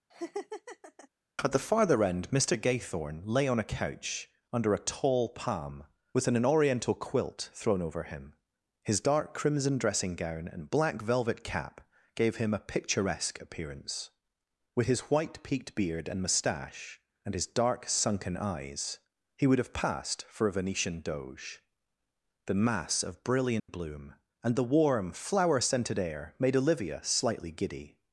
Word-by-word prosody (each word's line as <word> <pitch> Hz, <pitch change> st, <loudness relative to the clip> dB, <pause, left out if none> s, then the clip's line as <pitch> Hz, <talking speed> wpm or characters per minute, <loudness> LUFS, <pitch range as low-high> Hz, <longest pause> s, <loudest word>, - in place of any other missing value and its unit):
At -, -, +1 dB
the -, -, +5 dB
farther 215 Hz, -, +4 dB
end 90 Hz, -2 st, -1 dB
Mister 135 Hz, -2 st, +4 dB
Gaythorne 95 Hz, -10 st, -2 dB
lay 135 Hz, +6 st, +2 dB
on 125 Hz, -2 st, +2 dB
a 105 Hz, -, -2 dB
couch -, -, -4 dB, 0.2 s
under 115 Hz, -4 st, +2 dB
a 95 Hz, -, -2 dB
tall 125 Hz, -5 st, +2 dB
palm, 70 Hz, 0 st, -6 dB, 0.3 s
with 130 Hz, -, +2 dB
an 125 Hz, -2 st, +3 dB
an 115 Hz, +1 st, +3 dB
oriental 145 Hz, -6 st, +4 dB
quilt -, -, -3 dB
thrown 95 Hz, -, +1 dB
over 80 Hz, -3 st, -4 dB
him; 75 Hz, 0 st, -13 dB, 0.5 s
his 105 Hz, -4 st, +2 dB
dark 150 Hz, +2 st, +1 dB
crimson 140 Hz, -2 st, +2 dB
dressing 95 Hz, -6 st, +1 dB
gown, 80 Hz, 0 st, -5 dB
and 80 Hz, -5 st, -13 dB
black 155 Hz, -4 st, +2 dB
velvet 115 Hz, +1 st, 0 dB
cap -, -, -6 dB, 0.3 s
gave 115 Hz, -1 st, +2 dB
him 110 Hz, -3 st, +1 dB
a 100 Hz, -, -4 dB
picturesque -, -, -1 dB
appearance; 70 Hz, -4 st, -8 dB, 0.6 s
with 120 Hz, 0 st, +2 dB
his 125 Hz, +1 st, +1 dB
white 155 Hz, +2 st, +1 dB
peaked 135 Hz, -3 st, -4 dB
beard 80 Hz, -6 st, -2 dB
and 95 Hz, -2 st, -4 dB
moustache, 90 Hz, -, 0 dB, 0.2 s
and 100 Hz, -, -5 dB
his 90 Hz, -4 st, 0 dB
dark 120 Hz, 0 st, +1 dB
sunken 100 Hz, -5 st, +1 dB
eyes, 70 Hz, -9 st, -4 dB, 0.4 s
he 145 Hz, -, +2 dB
would 130 Hz, -1 st, +7 dB
have 125 Hz, -, -2 dB
passed -, -, -2 dB
for 110 Hz, -, +1 dB
a 100 Hz, -, -3 dB
Venetian 95 Hz, -3 st, -1 dB
Doge; 65 Hz, -3 st, -8 dB, 0.8 s
the 100 Hz, -, -1 dB
mass 105 Hz, -4 st, +2 dB
of 90 Hz, -2 st, -10 dB
brilliant 125 Hz, -4 st, 0 dB
bloom, 75 Hz, -5 st, -9 dB, 0.3 s
and 120 Hz, +1 st, +1 dB
the 130 Hz, -, +3 dB
warm 130 Hz, -, +4 dB
flower 175 Hz, -, +2 dB
scented 120 Hz, -2 st, +2 dB
air 80 Hz, -5 st, -4 dB
made 130 Hz, +1 st, +3 dB
Olivia 155 Hz, +5 st, +1 dB
slightly 85 Hz, -, +1 dB
giddy. 75 Hz, -3 st, -7 dB
110 Hz, 150 wpm, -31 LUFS, 85-130 Hz, 0.8 s, would